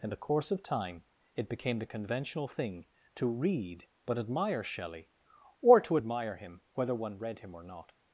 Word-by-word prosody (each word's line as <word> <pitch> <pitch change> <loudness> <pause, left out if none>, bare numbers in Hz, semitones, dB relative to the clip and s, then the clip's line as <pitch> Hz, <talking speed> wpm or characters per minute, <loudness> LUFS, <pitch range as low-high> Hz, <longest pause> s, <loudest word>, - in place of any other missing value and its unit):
In 110 - -4
the 105 - -5
course 150 - 0
of 195 -1 -1
time 90 -2 -4 0.3
it - - -4
became 120 -3 -2
the 110 - -5
conventional 125 +8 -4
thing 105 - -6 0.3
to 125 - 0
read 115 - -2 0.2
but 120 -1 -1
admire 130 - -1
Shelley, 85 -2 -8 0.5
or 245 -1 +12
to 165 - +2
admire 115 -6 -1
him 90 0 -16
whether 130 -1 0
one 110 -4 -5
read 115 0 -7
him 100 -6 -15
or 85 - -14
not. 90 +1 -15
115 Hz, 185 wpm, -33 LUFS, 95-140 Hz, 0.5 s, or